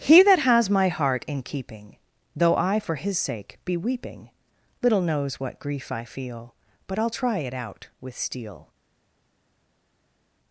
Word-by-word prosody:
'He 325 +6 +11
that 390 -2 +7
has 235 -5 +5
my 195 -1 +3
heart 140 -7 0
in 140 -4 -4
keeping, 110 -7 -9 0.4
Though 170 +2 +4
I 200 +4 +1
for 165 -6 -4
his 190 +5 -2
sake 105 -3 -5
be 180 -1 -1
weeping, 240 +8 -5 0.5
Little 235 -4 +4
knows 145 -6 -2
what 130 -1 -6
grief 145 -2 -6
I 115 +1 -4
feel; 120 -2 -10 0.3
But 190 - -5
I'll 225 +1 0
try 230 -3 -1
it 130 -5 -5
out 120 -5 -9
with 130 -1 -11
steel. 110 -7 -6
155 Hz, 155 wpm, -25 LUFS, 125-210 Hz, 0.5 s, He